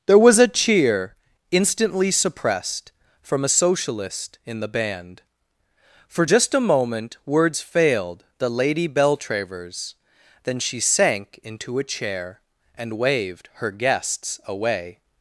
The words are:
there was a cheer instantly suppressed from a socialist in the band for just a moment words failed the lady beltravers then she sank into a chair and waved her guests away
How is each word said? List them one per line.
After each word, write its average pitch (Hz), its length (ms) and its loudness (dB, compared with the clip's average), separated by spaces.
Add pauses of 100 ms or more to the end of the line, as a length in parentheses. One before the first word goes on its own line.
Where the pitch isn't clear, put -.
there 202 100 8
was 226 220 10
a 247 80 8
cheer 127 680 0 (360)
instantly 190 600 0
suppressed - 800 -4 (300)
from 139 220 -2
a 135 60 -2
socialist 143 960 -2
in 113 140 -10
the 107 80 -6
band 101 540 -6 (880)
for - 180 0
just 175 300 2
a 277 60 2
moment 120 680 0
words 156 360 0
failed 117 640 -2 (140)
the 127 120 -2
lady 147 380 -2
beltravers 104 1080 -2 (500)
then 127 140 -4
she - 220 -6
sank 117 640 0
into 113 360 -8
a 139 40 -2
chair 98 580 -8 (360)
and 113 220 -8
waved 113 560 -2
her 110 160 -6
guests 104 760 -4
away 98 520 -4 (220)